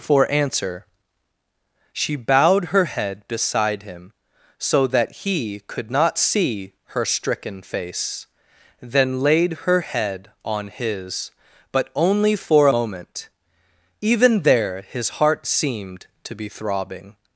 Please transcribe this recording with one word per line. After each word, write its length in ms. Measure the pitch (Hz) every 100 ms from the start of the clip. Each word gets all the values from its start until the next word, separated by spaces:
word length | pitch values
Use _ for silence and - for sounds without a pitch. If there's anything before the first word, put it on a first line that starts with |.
For 280 | - 143 131
answer 560 | 147 143 - 95 90 - _ _ _ _ _ _ _ _ _ _
she 220 | - -
bowed 520 | 147 113 135 160 196 180
her 180 | 196
head 380 | 165 - 104 98 -
beside 560 | 113 - 117 107 104
him, 300 | 101 87 90 _ _ _ _ _
so 300 | - 143 131
that 240 | 123 113
he 520 | - 98 185 110 101 -
could 240 | - 107
not 260 | 135 160 -
see 560 | - 214 160 104 95 _ _
her 100 | 123
stricken 580 | 117 - - 120 110 95
face, 640 | - 101 90 - - - - _ _ _ _ _
then 400 | 123 135 131 131
laid 440 | 139 160 175 160 -
her 140 | 180
head 500 | - 123 104 95 - _
on 240 | - 107 101
his, 640 | - 117 101 92 - - _ _ _ _
but 160 | 131 131 135
only 400 | 175 208 214 214
for 320 | - 151 143
moment; 600 | 120 117 92 87 - - _ _ _ _ _ _ _
even 400 | 208 233 247 220
there 400 | 147 123 104 92
his 420 | - 127 113 -
heart 240 | 151 156 -
seemed 600 | - 147 113 95 92 - _
to 100 | -
be 140 | 107 104
throbbing. 680 | - 107 98 95 92 98 104 _